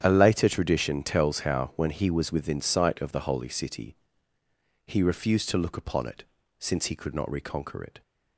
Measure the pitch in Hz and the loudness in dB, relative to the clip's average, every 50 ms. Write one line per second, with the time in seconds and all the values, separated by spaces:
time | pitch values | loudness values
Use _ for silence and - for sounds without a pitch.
0 | - 92 95 95 101 110 110 - - 107 - - 87 82 85 78 - - 73 71 | 6 6 8 8 8 8 6 6 2 2 2 0 2 2 2 2 2 -2 -2 -4
1 | 71 - - 87 76 73 73 - - 73 69 65 65 67 - - 80 78 76 - | -4 0 2 2 2 2 0 -2 -2 -2 0 0 -2 -4 -2 -2 -2 -2 0 0
2 | 101 92 85 85 78 - 82 80 73 80 76 71 - - - 92 87 85 - - | 0 0 2 0 0 0 -2 -2 -2 -2 -4 -4 -2 -2 0 2 2 2 0 -2
3 | 73 69 - 69 - 71 67 64 60 62 - - - - - - 57 - - _ | -8 -6 -6 -6 -2 -2 -4 -4 -4 -8 -8 -6 -6 -6 -8 -10 -12 -14 -16 _
4 | _ _ _ _ _ _ _ _ _ _ _ _ _ _ _ _ _ - - 104 | _ _ _ _ _ _ _ _ _ _ _ _ _ _ _ _ _ -2 0 4
5 | 90 87 85 - - 110 110 107 - - - 92 85 82 - - - - - 73 | 4 4 2 2 0 2 2 2 0 0 0 0 -2 -2 -6 -10 -10 -4 -4 -4
6 | 60 55 - - - _ _ _ _ _ _ _ - - 95 85 - - - - | -4 -4 -10 -14 -20 _ _ _ _ _ _ _ -4 -4 -2 -2 -2 -4 -6 -6
7 | - 78 71 76 - - 71 69 - - - 73 71 - - 50 50 - _ - | -8 -6 -6 -4 -6 -4 -6 -8 -8 -6 -8 -8 -8 -8 -12 -12 -12 -14 _ -20
8 | _ _ _ _ _ _ _ | _ _ _ _ _ _ _